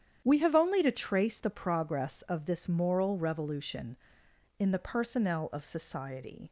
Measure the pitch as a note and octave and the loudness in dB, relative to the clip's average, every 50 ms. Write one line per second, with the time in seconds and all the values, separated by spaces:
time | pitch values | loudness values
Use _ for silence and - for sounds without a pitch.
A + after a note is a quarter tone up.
0 | _ _ _ _ _ B3 C#4+ D4 D#4 E4 D4 D#4 E4 F4+ G4 G4 E4 C4+ - - | _ _ _ _ _ 4 4 6 6 6 6 6 6 6 4 4 4 4 2 0
1 | - - G3+ F#3+ G3+ A3+ - - - G#3 - - - F3+ E3+ E3 D#3+ D3+ E3 C#3 | -4 0 2 2 2 2 -2 -2 -4 -4 -4 -2 -2 0 0 0 0 0 -2 -2
2 | C3 C#3 - - - - F3+ D#3+ D3 F3+ F3 - - - E3+ E3+ F3 F3+ F3+ F#3 | -2 -4 -6 -12 -6 -4 -4 -4 -2 -2 -4 -2 -2 -2 0 0 2 2 2 2
3 | F#3+ G3 G3+ F3+ D#3+ D#3+ D#3+ E3 D3+ D3 D3 C#3+ - - - - C3 A#2 A#2+ _ | 2 0 0 0 -2 -2 -2 -2 -4 -4 -4 -6 -6 -8 -8 -8 -8 -10 -12 _
4 | _ _ _ _ _ _ _ _ _ _ _ _ G3+ G3 F#3 F#3 - - - A#3 | _ _ _ _ _ _ _ _ _ _ _ _ 0 2 2 0 -4 -4 -2 -2
5 | A#3+ - - B3 G#3+ F#3 E3+ D#3+ D#3 - - D3 - - - D#3+ - - - C#3 | -2 0 0 0 2 2 0 0 -2 -4 -6 -8 -8 -8 -10 -8 -8 -6 -8 -8
6 | C3+ C3+ C3 C3 C3 - - - - D#3+ | -8 -8 -10 -10 -10 -12 -14 -14 -16 -16